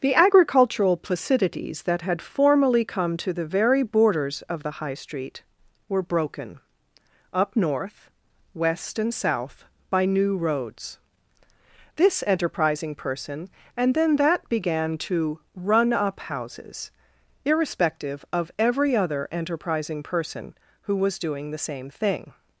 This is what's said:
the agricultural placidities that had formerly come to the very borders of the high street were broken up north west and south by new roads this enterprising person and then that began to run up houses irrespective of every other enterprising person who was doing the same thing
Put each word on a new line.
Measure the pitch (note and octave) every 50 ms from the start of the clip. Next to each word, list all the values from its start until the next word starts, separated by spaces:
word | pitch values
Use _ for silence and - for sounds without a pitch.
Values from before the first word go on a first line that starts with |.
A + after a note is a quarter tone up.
the | - C4+ B3+
agricultural | - F4 G4+ - F#4+ E4 - - C4+ B3+ A#3+ - - G3+ F#3+ F3+
placidities | E3+ - - F#3 - - - C4+ B3 G3+ E3+ - - - - - - -
that | - F3 E3+
had | E3 F#3 E3+ E3+ -
formerly | - - - C#4 C#4+ C#4+ C#4+ C#4 C4 A#3+ A#3 A3+
come | - - G3+ F3 E3+ E3+
to | E3 - F#3 E3
the | E3+ E3
very | D#3 F3+ G3 G#3+ A#3+ C4 C#4 C4
borders | G3+ - A3 A3+ A3 F3 D#3 C#3+ C#3 C#3+ - - -
of | F3 D#3 C#3+
the | D3+ D3
high | - D#3+ C#3+ C3+
street | - - - - C3+ C3 - _ - _ _ _ _ _ _ _ _ _
were | _ G3 F#3+
broken | F3+ _ F3 E3+ D#3 D3 - - B2+ G#2+ E2+ C#3 _ _ _ _ _ _ _ _ _ _ _ _ _ _
up | - F3+ G3 - _
north | A#3+ F3+ D#3 C#3+ C3 E3 G#3 _ _ - _ _ _ _ _ _ _ _ _ _
west | E3 E3 E3 E3 F#3 - - -
and | A3 G#3+ A#3 A#3
south | - - E3+ C#3 A#2+ B2 C#3 - _ - _ _ _ _ _
by | - F#3 F#3+
new | F#3+ F#3+ F#3+ G3 G3+ G3
roads | F3+ E3 D#3+ D3+ C#3 B2 A2+ - - - - - _ _ _ _ _ _ _ _ _ _ _ _ _ _ _ _ - - _ _
this | - E4 G4 - - -
enterprising | G#3 F#3+ E3+ F3+ E3 - - D#3+ D3+ D3+ D3 E3 D#3 D3+
person | - - C#3+ C3 - - - C#3+ D3 E3+ F#3+ _ _ _ - _
and | - B3 C4 B3
then | D#4+ D#4+ D#4+ D4+
that | C4+ C#4+ D4+ F4 F4 _ -
began | A#3 A3+ E3+ F3 D#3+ D#3+ D#3+ D#3+ D#3+ D#3+ - -
to | F#3 E3+ D#3+ D#3 D3+ - _ _ _
run | F#3 F3 G3 G#3+ A3+ A#3 A#3 A#3+
up | - G#3 G3 - -
houses | - - D#3 C3 A#2+ B2 - - - - - - - - _ _ _ _ _ _ _ _ _ _ _
irrespective | C#4 D#4 D#4+ D#4+ - - - F3+ D#3+ - _ - C#3 C#3+ C#3+ - _ -
of | F3 E3+ - -
every | - A3 A#3+ A#3+ C4+ C#4+ C#4+ C4
other | A3 F#3+ D3+ D3+ C#3 C#3+ -
enterprising | D#3 E3+ E3 E3 F3 D#3 - F3+ D#3+ D#3 D3+ - D#3 D3+
person | D3 - - E3+ D#3+ - - B2 - - - _ _ _ _ _
who | _ - G3+
was | F#3+ F#3+ G3 F#3+ -
doing | F3+ D#3+ D3 C#3 D3 D3+
the | D3+ D3+
same | - - D3 C3+ B2+ C#3
thing | - - G#3+ G#3 F3+ - - - - _ _ _ _ _